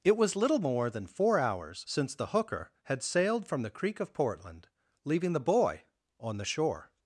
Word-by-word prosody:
It 205 Hz, +4 st, +7 dB
was 215 Hz, -4 st, +4 dB
little 255 Hz, +10 st, +4 dB
more 120 Hz, -, 0 dB
than 110 Hz, -4 st, -8 dB
four 200 Hz, -, +3 dB
hours 95 Hz, -, -2 dB
since 135 Hz, -3 st, -1 dB
the -, -, -4 dB
hooker 220 Hz, +2 st, -1 dB
had 135 Hz, -3 st, -3 dB
sailed 200 Hz, +4 st, +2 dB
from 150 Hz, -5 st, -2 dB
the 110 Hz, -, -5 dB
creek 195 Hz, -, -4 dB
of 200 Hz, -, -5 dB
Portland, 80 Hz, -1 st, -4 dB, 0.4 s
leaving 170 Hz, +4 st, +1 dB
the 155 Hz, -, +1 dB
boy 130 Hz, -, +3 dB, 0.4 s
on 110 Hz, -2 st, -6 dB
the 100 Hz, -, -7 dB
shore. 155 Hz, +10 st, -1 dB
155 Hz, 195 wpm, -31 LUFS, -, 0.4 s, It